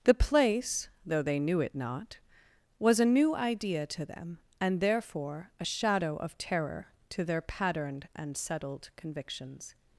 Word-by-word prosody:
The 250 - +10
place, 255 -4 +3 0.2
though 160 -3 +1
they 145 -1 0
knew 160 +3 +2
it 145 - -3
not, 130 - -6 0.6
was 230 +1 +7
a 235 - +7
New 285 +6 +6
Idea 205 -10 -1
to 150 0 -5
them 170 +2 -12 0.2
and 185 -1 +2
therefore 185 -6 -1
a 170 - -5
shadow 190 -5 +1
of 165 +1 -8
terror 165 -6 -3 0.2
to 185 - -2
their 165 -1 -1
patterned 155 -7 -3
and 145 -2 -8
settled 140 -4 -5
convictions. 140 -4 -9
170 Hz, 150 wpm, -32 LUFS, 150-215 Hz, 0.6 s, The